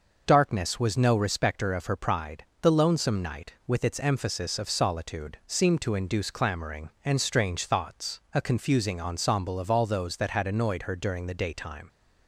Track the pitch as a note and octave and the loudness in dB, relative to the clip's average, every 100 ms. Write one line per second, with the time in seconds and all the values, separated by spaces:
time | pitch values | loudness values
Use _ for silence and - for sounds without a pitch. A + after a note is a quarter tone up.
0 | _ _ - C#3+ C#3+ G#2+ E2+ - A#2+ G2+ | _ _ 6 6 6 0 -2 0 0 4
1 | B2 A2+ G2+ - A2 - G2+ F2+ - G2 | 4 4 2 2 0 0 -2 -2 -4 -4
2 | - F2+ D2+ D#2 - _ E3+ D#3 D#3+ E3 | 0 -2 -4 -14 -18 _ 4 6 4 4
3 | - G2+ F2 - - - - B2 A#2+ - | 0 0 -4 -8 -14 -14 -2 0 0 0
4 | C#3+ C3+ G#2+ - F2 - - - G#2+ E2 | 0 0 -2 -4 -4 -6 -4 0 0 0
5 | - E2 D2+ - - - F3+ E3+ - G2+ | -6 -10 -10 -14 -8 0 2 2 0 -2
6 | F#2 A2 F#2+ - A#2 F2 D#2 D#2 D#2 _ | 0 -2 -2 -2 -2 -2 -8 -10 -12 _
7 | C#3 C#3 - C3+ G2 F2 - G2+ D#2 - | -2 0 2 2 2 -2 0 0 -2 -10
8 | - - _ D3 - A#2+ - C3+ G#2 F2 | -10 -10 _ -4 0 -2 2 2 2 -4
9 | E2+ E2+ - G#2 F#2 F#2 F#2 A#2 A2 G2+ | -4 -2 0 0 0 -4 2 2 2 0
10 | F2 - G2 A2 F#2+ G#2+ A#2 F2+ - F2+ | -2 -4 -2 0 0 0 0 -2 -4 -4
11 | G#2 F2+ F2+ F2 F2+ D#2+ - D2+ E2 _ | -2 -2 -6 -4 -4 -4 -12 -12 -16 _
12 | _ _ | _ _